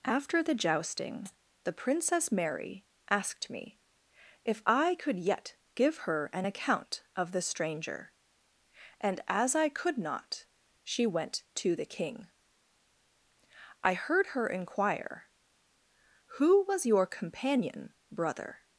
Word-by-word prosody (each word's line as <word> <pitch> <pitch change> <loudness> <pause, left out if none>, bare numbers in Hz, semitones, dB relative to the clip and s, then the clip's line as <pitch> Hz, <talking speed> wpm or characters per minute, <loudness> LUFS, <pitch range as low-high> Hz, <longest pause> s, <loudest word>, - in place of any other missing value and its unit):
After 285 +5 +2
the 315 -1 +1
jousting 180 - -1 0.3
the 180 - -1
Princess 320 - +2
Mary 180 0 -2 0.2
asked 200 -1 0
me - - -11 0.6
if 225 0 -2
I 335 +6 +5
could 280 - -2
yet 205 - -1 0.2
give 295 +5 +3
her 155 -4 -1
an 185 +2 -2
account 200 - -1
of 180 -1 -2
the 180 - 0
stranger; 160 -2 -3 0.9
and 200 -3 -1
as 250 +7 +3
I 315 -1 +5
could 335 0 -2
not, - - -5 0.4
she 240 - +1
went 170 -7 -1
to 345 - +2
the - - -5
king. - - -7 1.6
I 185 - +6
heard 360 - +3
her 245 -4 -1
inquire: 185 +3 -2 1.1
"Who 380 +7 +8
was 385 -6 0
your 200 -5 +6
companion, 245 +9 -2 0.2
brother?" - - -4
225 Hz, 120 wpm, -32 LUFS, 185-310 Hz, 1.6 s, Who